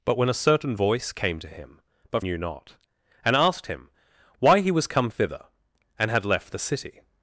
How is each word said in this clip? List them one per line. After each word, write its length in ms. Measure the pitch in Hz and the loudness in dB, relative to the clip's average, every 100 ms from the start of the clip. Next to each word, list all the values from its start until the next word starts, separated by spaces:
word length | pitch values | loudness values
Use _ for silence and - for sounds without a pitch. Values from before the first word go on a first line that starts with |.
But 120 | - 123 | -2 0
when 120 | 123 | 0
a 40 | |
certain 420 | 123 - 151 143 | 2 2 2 0
voice 400 | 104 101 113 - | 0 0 0 -6
came 260 | - 98 82 | -6 -4 -4
to 80 | 85 | -10
him, 340 | 78 67 - _ _ _ | -16 -18 -20 _ _ _
but 120 | 113 | -4
knew 180 | 95 87 | -4 -4
not, 380 | 85 71 - - _ _ _ _ | -6 -10 -18 -20 _ _ _ _
and 120 | 117 | 0
asked 320 | 131 170 175 - | 4 2 0 -10
him, 220 | 73 65 _ _ _ _ _ | -12 -12 _ _ _ _ _
why 220 | 131 196 | 6 6
he 100 | 190 | 4
was 160 | 165 - | 0 0
come 220 | 139 123 | 0 -2
thither, 360 | - 98 73 - _ _ _ _ - | -2 -4 -4 -16 _ _ _ _ -4
and 140 | 110 | 0
had 140 | 117 | 0
left 260 | 101 92 - | 0 -2 -2
the 80 | 95 | -10
city? 420 | - 143 - - _ _ | -6 -6 -6 -18 _ _